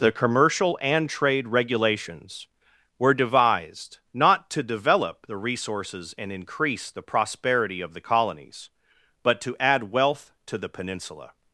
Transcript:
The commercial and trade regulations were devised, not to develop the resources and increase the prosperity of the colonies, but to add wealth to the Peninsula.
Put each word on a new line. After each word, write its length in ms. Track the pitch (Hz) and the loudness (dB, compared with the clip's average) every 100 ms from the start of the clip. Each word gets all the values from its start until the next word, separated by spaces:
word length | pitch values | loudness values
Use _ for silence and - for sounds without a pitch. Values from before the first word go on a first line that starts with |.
The 100 | 113 | 2
commercial 680 | - 123 120 156 - 185 - | 2 2 4 4 4 0 0
and 260 | 135 160 156 | 0 0 0
trade 420 | - 143 135 117 | 0 0 0 0
regulations 960 | 120 120 117 110 107 - 82 98 - - _ _ _ _ _ | 0 2 2 2 2 -6 -14 -16 -18 -18 _ _ _ _ _
were 160 | 127 | 2
devised, 880 | 135 123 127 117 98 80 - - - _ | 4 4 6 6 2 -4 -16 -18 -20 _
not 360 | 123 160 190 _ | 2 4 4 _
to 120 | 156 | -6
develop 640 | 117 110 120 190 90 - - | -4 -2 2 2 2 -6 -12
the 100 | 101 | -8
resources 760 | 113 123 - 104 95 95 82 - | -6 -6 -6 -6 -6 -10 -12 -12
and 120 | 98 | -10
increase 600 | 95 90 - 151 110 - | -10 -12 -4 -4 -4 -10
the 100 | - | -14
prosperity 800 | - 117 107 - 127 123 104 92 | -4 -2 -2 -4 0 0 0 -6
of 140 | 85 | -10
the 60 | 87 | -12
colonies, 680 | - 117 110 76 67 - - _ _ _ _ _ | 0 2 2 -4 -16 -20 -20 _ _ _ _ _
but 160 | 123 117 | 0 0
to 120 | 123 - | -4 0
add 360 | 135 139 104 | 2 2 0
wealth 400 | 120 139 147 - _ - | 2 2 0 -12 _ -10
to 120 | 107 | -8
the 100 | 90 | -8
Peninsula. 680 | - 92 92 - 78 65 _ _ | -8 -8 -8 -10 -16 -18 _ _